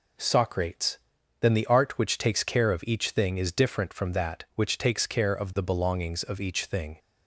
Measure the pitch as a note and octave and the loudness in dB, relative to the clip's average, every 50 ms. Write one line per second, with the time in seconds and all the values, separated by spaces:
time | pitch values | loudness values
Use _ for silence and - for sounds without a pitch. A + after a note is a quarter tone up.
0 | _ _ _ - - - - B2+ A#2+ - - G2 F2 E2+ - _ - - - - | _ _ _ -8 -2 2 4 4 2 2 0 -2 -2 -2 -4 _ -4 -4 -4 -6
1 | _ _ _ _ _ _ _ _ - A#2 A2+ A2 A2 - B2 B2+ C#3 - - - | _ _ _ _ _ _ _ _ 2 4 4 4 4 4 4 4 4 2 0 -2
2 | A2+ - - - - A#2+ G#2 - - - - B2+ A#2 A2 F#2 E2+ - A#2 A#2 G#2 | 0 0 0 0 0 0 0 0 -4 0 2 2 2 4 2 0 0 -4 -2 -2
3 | - - - - G#2 F#2 F#2 F#2 F#2 F2 - - C3 B2 - - G2 - - - | -2 -2 0 0 0 0 0 0 -2 -2 2 2 2 2 2 -4 -4 -4 -4 -4
4 | G2+ F#2 F2 F#2+ E2+ E2 D#2+ _ - _ _ - G#2+ - - - - B2 A2+ - | -4 -2 0 -2 -2 -2 -6 _ -14 _ _ -2 0 0 0 0 0 0 0 0
5 | - - - A#2+ G#2+ G2+ G2+ - G#2 F#2 F#2 G2 F#2 F2+ F#2 F2 F2+ F#2 F#2 F2+ | -4 -2 0 0 2 2 0 -2 -4 -4 -2 -4 -2 0 0 0 2 0 0 0
6 | F2 E2+ E2+ E2+ - - G2+ G2 G#2 F#2 F2+ - - - - F#2+ D#2+ D2+ D#2 - | -2 -4 -4 -6 -6 -6 -6 -4 -4 -4 -4 -4 -6 -4 -4 -6 -4 -6 -12 -16
7 | _ _ _ _ _ | _ _ _ _ _